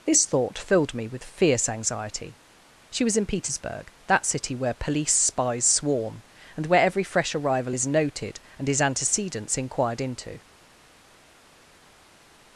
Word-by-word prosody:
This 315 -1 +7
thought - - -1
filled 175 -10 +1
me 115 -2 -7
with 125 +2 -12
fierce 145 - +2
anxiety. 110 -1 -5 0.5
She - - -1
was 225 -2 +2
in 210 -3 0
Petersburg, 160 -8 -6 0.2
that - - +3
city 135 - -1
where 125 -1 -3
police 150 +3 0
spies 120 -2 +3
swarm, 120 -7 +2 0.3
and 155 - -5
where 180 +3 +5
every 195 +1 +1
fresh 175 -2 -1
arrival 130 -4 -1
is 130 +1 0
noted 145 0 -2 0.2
and 135 - -8
his 140 +1 +2
antecedents 140 - 0
inquired 130 -2 -3
into. 130 -3 -8
135 Hz, 140 wpm, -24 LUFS, 125-160 Hz, 0.5 s, This